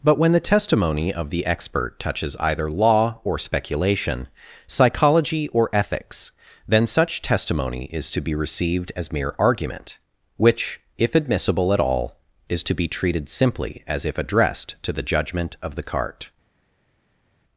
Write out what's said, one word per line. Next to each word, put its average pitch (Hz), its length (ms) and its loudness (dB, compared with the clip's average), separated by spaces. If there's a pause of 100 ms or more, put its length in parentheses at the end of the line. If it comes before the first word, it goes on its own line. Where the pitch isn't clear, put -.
But 147 140 4
when 165 140 4
the 170 80 4
testimony 90 720 2
of 78 160 -6
the 82 160 -2
expert - 540 -4
touches 78 380 -4
either 78 340 -2
law 110 520 2
or 87 140 -2
speculation, 76 880 -2 (380)
psychology 151 840 2
or 117 220 2
ethics, - 600 -2 (360)
then 110 200 4
such - 340 2
testimony 65 720 0
is 78 200 -4
to - 100 -2
be 78 120 -4
received 85 600 0
as - 160 -4
mere 71 260 -4
argument, 107 640 -2 (380)
which - 420 2 (180)
if - 160 0
admissible 98 600 2
at 98 60 2
all 65 380 -2 (320)
is 87 140 0
to - 120 -2
be 85 120 -2
treated 82 420 -2
simply - 580 0
as 73 180 -4
if 78 120 -4
addressed 92 640 0
to - 100 -4
the 71 120 -6
judgment 85 580 -4
of 80 140 -8
the 80 80 -6
Cart. - 480 -6 (1300)